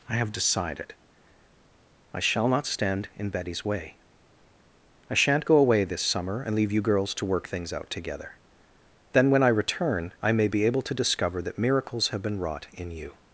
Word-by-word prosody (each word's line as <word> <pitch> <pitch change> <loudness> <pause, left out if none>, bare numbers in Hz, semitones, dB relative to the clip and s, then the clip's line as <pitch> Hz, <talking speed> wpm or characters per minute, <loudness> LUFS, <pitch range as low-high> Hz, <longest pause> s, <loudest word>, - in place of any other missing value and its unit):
I 110 - -2
have 120 -2 -1
decided - - -1 1.2
I - - -6
shall 110 - +2
not 130 +2 +1
stand 100 -4 -2
in 105 0 -6
Betty's 90 -2 -6
way, 105 -7 -5 1.1
I - - -5
shan't 145 +2 +4
go 160 - +6
away 120 -8 +6
this 90 -2 -4
summer 100 +6 -1
and 110 -4 -4
leave 105 -1 +1
you 105 0 +1
girls 100 -1 +1
to 100 - -3
work 95 -2 -2
things 85 -3 -7
out - - -8
together, - - -8 0.8
then 130 +2 +6
when 135 0 +5
I 130 - +6
return 105 -6 0
I 105 - +3
may 110 -2 +3
be 105 +1 0
able 130 +3 +2
to 140 - -5
discover 90 -8 0
that - - -8
miracles 120 -1 +1
have 105 - -5
been 105 -1 -4
wrought 80 -5 -6
in 90 -1 -10
you." 80 -2 -12
105 Hz, 190 wpm, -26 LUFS, 95-120 Hz, 1.2 s, go